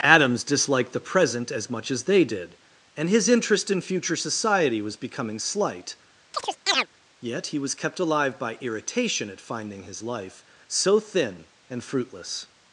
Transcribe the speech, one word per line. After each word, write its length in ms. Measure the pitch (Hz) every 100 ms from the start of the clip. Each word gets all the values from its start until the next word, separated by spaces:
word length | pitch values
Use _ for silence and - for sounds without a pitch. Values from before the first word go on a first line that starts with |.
Adams 420 | 143 160 135 120
disliked 500 | - 139 - 131 123
the 60 | 123
present 520 | - 185 151 120 120
as 180 | 131 104
much 220 | 113 -
as 140 | 127
they 180 | - 196
did, 320 | 131 104 87 - _ _ _ -
and 100 | 165
his 220 | 226 208
interest 400 | 240 - 202 -
in 120 | 190
future 340 | - 185 185
society 640 | 160 156 - 226 196 147 110
was 160 | 104 -
becoming 400 | 120 - 113 107
slight, 580 | - 202 175 90 - - _ _ _ - - - - 349 208 _ _ _
yet 280 | 120 139 -
he 100 | 151
was 160 | 135
kept 260 | - 156 -
alive 380 | 170 151 139 117
by 200 | 120 113
irritation 680 | 123 110 - - 233 - 107
at 120 | 95
finding 420 | - 117 107 98
his 200 | 92 92
life 420 | 110 120 95 - - - -
so 320 | - 185 214
thin 480 | 214 185 123 87 - _ _
and 140 | 123
fruitless. 600 | - 135 117 92 - - - _ _